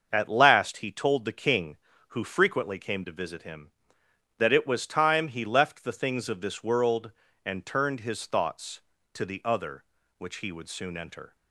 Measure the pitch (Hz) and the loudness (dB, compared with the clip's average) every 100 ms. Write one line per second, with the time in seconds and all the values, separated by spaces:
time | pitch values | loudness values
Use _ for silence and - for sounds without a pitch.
0 | _ 107 104 110 139 113 92 - 107 - | _ -2 0 8 10 8 4 -6 -10 -2
1 | 143 139 110 - 151 117 78 - _ _ | 0 2 -2 -2 0 2 0 -12 _ _
2 | _ 123 107 - 190 131 110 98 - 98 | _ -8 -4 2 2 2 -4 -8 -6 -6
3 | 92 82 87 85 - 80 76 _ _ _ | -6 -8 -8 -8 -12 -16 -18 _ _ _
4 | _ _ _ _ 113 143 135 120 - 156 | _ _ _ _ 4 4 2 -2 0 2
5 | 156 156 160 117 107 127 151 - 127 - | 4 2 0 -6 2 4 4 0 -10 -4
6 | 135 127 113 98 98 - 110 120 120 113 | -4 -2 -4 -6 -6 -6 -2 2 2 0
7 | 113 _ _ _ 101 95 - 139 139 135 | -4 _ _ _ -8 -8 -4 -2 -2 -4
8 | 110 107 - 107 82 - - - _ _ | -6 -8 -2 0 0 -6 -16 -16 _ _
9 | _ - 98 95 117 113 82 71 _ _ | _ -8 -8 -4 -2 -2 -4 -12 _ _
10 | _ _ 90 - 104 82 82 - 92 85 | _ _ -12 -10 -10 -10 -12 -10 -8 -8
11 | 82 - 69 _ _ | -12 -14 -18 _ _